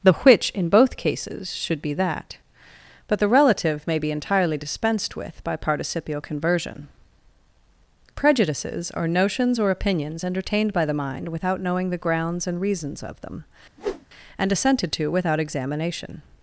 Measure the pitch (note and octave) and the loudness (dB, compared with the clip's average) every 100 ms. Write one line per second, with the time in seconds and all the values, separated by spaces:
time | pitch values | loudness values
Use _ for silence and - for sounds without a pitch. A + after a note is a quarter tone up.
0 | F#3+ F3+ C#4 A3 - G#3 E3+ G3+ C4 - | 6 8 8 6 4 -2 4 6 4 2
1 | D#3+ D3+ - - F#3 - - D#3 D3+ D3 | -2 -2 -8 -10 -10 -10 -4 -4 -4 -2
2 | F#3 D#3 - - _ _ - - - - | -2 -4 -10 -20 _ _ -20 -20 -20 -20
3 | - G#3 G3+ B3+ C#4+ G3+ E3 D3+ - D#3+ | -4 0 4 6 6 4 0 -2 -2 -2
4 | D3+ D3+ - G3 F3 D3+ D3 - A3 A3 | 0 -4 0 2 2 0 -6 -2 0 0
5 | - - - - - E3 - D3 C#3 E3 | -4 -8 -10 -8 -6 -4 -2 -2 -2 -6
6 | D3+ D3 - D3 E3 F3 - - D3 - | -6 -8 -6 -2 0 0 -2 -12 -18 -20
7 | - _ _ _ _ _ _ _ _ _ | -20 _ _ _ _ _ _ _ _ _
8 | - - D4 B3+ E3 C#3+ - - F3 - | -18 2 4 4 2 0 -6 -6 -6 -4
9 | E3 F3 G3 - B3 A#3+ G3+ F#3 G3+ F3+ | 0 2 2 2 0 2 0 0 0 0
10 | D3 D#3+ F3+ F3+ - G#3 G#3+ F#3 D3+ D3 | -2 -6 -4 -4 -2 0 2 2 0 0
11 | C#3 C3 D#3+ E3 F#3 F#3+ F#3 F3+ F#3 F3 | -2 -6 -6 -2 -2 -2 0 0 -2 -2
12 | E3+ E3 E3 F3 F3+ F3 G3+ F#3+ C#3+ - | 0 0 0 -2 -4 -2 -2 -2 -4 -8
13 | - - - - - - - - - - | -10 -12 -12 -12 -14 -20 -20 -8 -8 -8
14 | - - - - F#3+ G3 C4 C4 D#3+ - | -16 -20 -20 -4 0 2 2 2 0 -2
15 | D3+ F3 F3 D#3 D3+ C#3+ C3 D3 E3+ - | 0 0 2 0 0 -4 -4 -2 -2 -4
16 | - D#3 - - | -10 -14 -18 -20